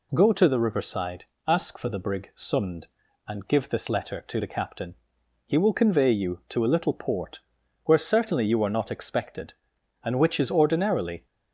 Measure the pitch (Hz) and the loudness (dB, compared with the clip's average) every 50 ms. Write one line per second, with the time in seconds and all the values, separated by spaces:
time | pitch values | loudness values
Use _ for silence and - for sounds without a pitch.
0 | _ _ 135 147 196 226 208 - 190 151 131 120 117 113 104 104 - - - 101 | _ _ 2 4 4 4 6 4 4 4 4 2 0 0 0 0 -2 -2 -2 -2
1 | 90 87 90 92 - _ _ _ _ - 165 180 - - - - - 104 104 95 | -4 -4 -6 -10 -14 _ _ _ _ 0 0 0 0 -4 -6 -6 -6 -6 -6 -4
2 | 92 101 98 95 90 - _ - - - - 135 104 92 87 85 - _ _ _ | -4 -4 -4 -4 -6 -10 _ -2 0 2 2 0 0 -2 -6 -10 -12 _ _ _
3 | _ _ _ _ _ - 104 101 101 - 143 143 - - 117 113 - - 113 101 | _ _ _ _ _ -10 -10 -10 -2 0 0 0 2 0 -4 -4 -2 -2 -2 -4
4 | - - 101 85 - - - 113 107 - - - - - - - 98 87 - _ | -4 -6 -10 -10 -10 -6 -4 -4 -4 -4 -4 -6 -6 -6 -8 -10 -10 -10 -10 _
5 | _ _ _ _ _ _ _ _ _ _ - 151 190 214 196 - 233 220 185 151 | _ _ _ _ _ _ _ _ _ _ 0 2 2 2 2 2 2 2 4 4
6 | 131 131 117 101 95 90 90 - _ _ - 123 113 117 151 170 - 151 127 - | 4 4 2 2 0 -2 -4 -6 _ _ -2 0 0 2 0 0 0 -4 -4 -4
7 | - - 113 92 82 - - - _ _ _ _ _ _ _ _ _ - 160 156 | -4 -4 -4 -4 -6 -10 -14 -20 _ _ _ _ _ _ _ _ _ 2 2 4
8 | - - - 220 226 - 175 131 113 104 113 113 107 101 104 113 110 - 113 - | 4 2 2 2 2 0 0 0 2 2 2 2 2 0 0 -2 -4 -4 -6 -8
9 | - - - 120 110 - - - 87 - - _ _ _ _ _ _ _ _ _ | -8 -4 -4 -4 -4 -4 -12 -12 -12 -12 -16 _ _ _ _ _ _ _ _ _
10 | - 117 123 127 156 165 - - 135 - 190 170 151 151 165 165 190 220 190 120 | -6 -4 0 0 0 0 2 -2 -2 0 4 2 4 4 2 0 0 0 0 -2
11 | 90 85 87 85 _ _ _ _ _ _ | -2 -4 -8 -10 _ _ _ _ _ _